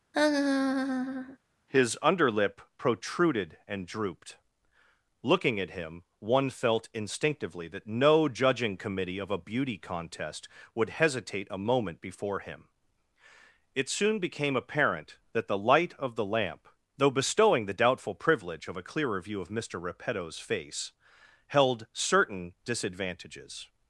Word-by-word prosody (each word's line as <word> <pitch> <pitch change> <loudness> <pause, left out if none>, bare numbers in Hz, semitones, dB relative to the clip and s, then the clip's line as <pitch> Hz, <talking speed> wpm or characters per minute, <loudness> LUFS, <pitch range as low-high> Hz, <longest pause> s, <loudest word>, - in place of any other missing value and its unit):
His 130 -5 +4
underlip 120 - +3 0.2
protruded 155 - 0
and 100 -3 -7
drooped. 100 -1 -7 0.9
Looking - - +3
at 95 - -4
him, 85 -2 -10 0.2
one 130 +5 +2
felt 115 -2 0
instinctively 105 - -3
that 95 +4 -12
no 150 +8 +6
judging 120 -4 +2
committee 95 -1 -5
of 100 - -6
a - - -1
beauty 125 +1 -3
contest 85 -1 -8 0.3
would 115 -1 0
hesitate 125 -11 0
a - - -7
moment 105 -4 0
before 95 0 -6
him. - - -14 1.1
It 135 0 0
soon 215 +2 +2
became 145 -7 -1
apparent 120 - 0 0.2
that 115 - -1
the 100 - 0
light 150 - +5
of 130 -4 -5
the - - -1
lamp, 100 -4 -3 0.3
though 140 +1 +5
bestowing 135 - +4
the 100 - -5
doubtful 100 - +2
privilege - - 0
of - - -9
a - - -8
clearer - - -2
view 105 -2 -7
of 90 - -12
Mister 110 +1 -6
Repetto's - - -6
face, - - -5 0.6
held 130 -5 +3
certain 95 - +2
disadvantages. 100 -6 -6
110 Hz, 130 wpm, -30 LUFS, 95-135 Hz, 1.1 s, no